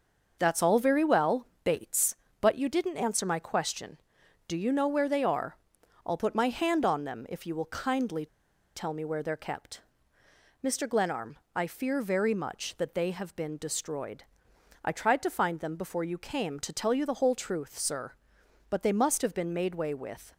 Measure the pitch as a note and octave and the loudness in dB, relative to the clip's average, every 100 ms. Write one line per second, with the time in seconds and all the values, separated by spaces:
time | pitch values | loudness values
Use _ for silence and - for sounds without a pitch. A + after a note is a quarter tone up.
0 | _ _ _ _ E3+ - E3+ A3+ C4 C#4 | _ _ _ _ 2 4 4 6 6 4
1 | D#4 G3 D#3 B3 A#3+ _ - D#3+ - - | 6 6 6 2 -2 _ 0 0 -2 0
2 | - - _ _ G#3+ - C4+ D#4+ F4+ D#4+ | 0 -2 _ _ 4 4 0 0 -2 -2
3 | A#3 - F#3 E3 - F#3+ D#3 - A2+ - | 0 0 0 -2 0 -2 0 -6 -10 -16
4 | _ _ _ _ - E3+ G#3+ C#4 C#4+ D4 | _ _ _ _ -6 -2 0 2 2 2
5 | C#4+ C#4+ A#3 C#3 B2+ - _ _ _ _ | 2 2 2 0 -4 -10 _ _ _ _
6 | - E3+ C3 A3 B3 A#3 E4+ E4 A3 D3 | -6 -2 0 2 0 0 0 2 2 0
7 | C#3+ A#2 B2+ F3 E3+ D#3+ D#3+ - C4+ C4 | -2 -8 -10 -10 -6 -6 -6 -4 -2 0
8 | B3 D#3+ D#3 _ _ _ _ - E3 D#3 | -2 -4 -8 _ _ _ _ -8 -6 -4
9 | D#3 D#3 D#3 D#3 - D3 - - _ _ | -4 -2 -2 -4 -6 -8 -10 -20 _ _
10 | _ _ _ _ _ _ C4 - B3 A3+ | _ _ _ _ _ _ -4 -2 0 2
11 | F3+ C3+ A2+ D3 _ - F3 - B3+ C#4 | 2 -2 -6 -14 _ -4 -4 -4 -2 -2
12 | G3 F#3 A3 G#3+ D3 - - - E3 - | 0 2 2 0 -4 -6 -10 -4 -4 0
13 | F3 F3+ F#3 - D#3 D3+ D3+ - - C#3+ | -2 -2 -8 -6 -6 -6 -4 -6 -4 -6
14 | A2+ G#2+ - _ _ _ _ - - - | -6 -10 -18 _ _ _ _ -6 -4 0
15 | A3 C4 F4+ - F3+ E3 D#3+ E3 F#3 F3 | 2 4 2 2 0 0 -6 -6 -4 -2
16 | E3+ F3 - D4 F3+ C#3+ - - G#3+ B3+ | -2 -4 -4 -4 -2 -4 -8 -2 0 2
17 | D4 C4+ C4 B3 - F3 C#3 - - C#3 | 0 2 2 2 -2 -4 -4 -6 -4 -4
18 | A#2 - _ _ _ _ _ F#3+ G#3+ G3+ | -8 -14 _ _ _ _ _ 0 2 4
19 | C#4 - A#3 F3+ E3+ E3+ F#3 E3+ D3+ C#3+ | 4 2 0 0 -2 0 -2 -2 -2 -2
20 | A#2+ G2+ - | -6 -10 -14